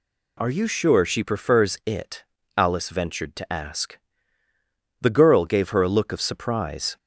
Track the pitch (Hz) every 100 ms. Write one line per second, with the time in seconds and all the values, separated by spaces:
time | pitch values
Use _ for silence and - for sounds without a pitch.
0 | _ _ _ _ 117 151 220 - 170 110
1 | 87 - 104 104 - 117 101 - - 101
2 | - - _ _ _ - 90 90 - 87
3 | 87 - 76 - 92 85 73 - - -
4 | _ _ _ _ _ _ _ _ _ _
5 | 120 110 160 117 87 104 92 104 90 104
6 | 104 92 - - - 113 80 73 - -